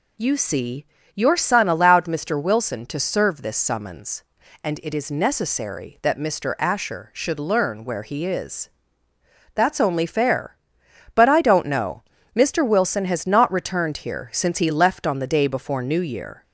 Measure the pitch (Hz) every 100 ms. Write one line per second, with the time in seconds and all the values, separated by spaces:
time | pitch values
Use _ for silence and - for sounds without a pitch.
0 | _ _ 233 285 - 143 120 131 - _
1 | _ - 240 339 - 240 202 160 175 180
2 | 165 165 - 147 160 220 - 110 120 143
3 | - 208 208 151 165 - - 113 104 82
4 | - - _ _ _ - 156 151 156 151
5 | 135 147 214 285 160 - 107 95 90 -
6 | 147 135 156 - 139 - 160 202 - 90
7 | 101 - - 147 147 226 160 107 117 107
8 | - 147 180 160 71 - - _ _ _
9 | _ _ _ _ _ - 247 - 208 170
10 | 165 - 247 135 - _ _ _ _ _
11 | - - 240 311 269 185 143 135 98 -
12 | _ _ _ 214 277 - 254 208 185 208
13 | 185 170 - 208 247 185 - 180 165 151
14 | 127 76 - - 180 170 160 151 180 -
15 | 165 135 131 156 143 131 - 135 123 160
16 | 175 107 53 - _